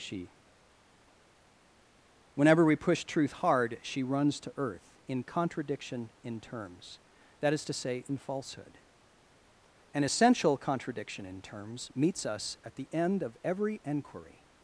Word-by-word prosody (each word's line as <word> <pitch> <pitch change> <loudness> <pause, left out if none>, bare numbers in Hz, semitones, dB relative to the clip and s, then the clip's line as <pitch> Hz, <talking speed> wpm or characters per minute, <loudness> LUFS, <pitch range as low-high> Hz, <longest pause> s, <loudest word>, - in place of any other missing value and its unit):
she 90 -1 -9 2.0
Whenever 160 +4 +8
we 155 -2 +7
push 170 +1 +1
truth 150 -5 +1
hard 120 -2 +2
she 135 - -3
runs 140 +2 +1
to - - -12
earth 140 -4 -6
in 130 -2 -4
contradiction 140 -8 -4
in 115 -2 -8
terms, 105 -5 -13 0.4
that 145 0 +4
is 155 - -2
to 150 - -4
say, 125 -3 -4
in 140 - -3
falsehood. 135 +1 -9 1.1
An 145 0 +2
essential 230 - +6
contradiction 130 -6 -5
in 95 0 -13
terms 110 +5 -11
meets 160 +8 +1
us 105 -1 -4
at 115 - -15
the 135 0 -9
end 170 +3 +1
of 115 - -8
every 210 +5 -1
enquiry. 145 -1 -8
135 Hz, 135 wpm, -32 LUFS, 120-155 Hz, 2.0 s, Whenever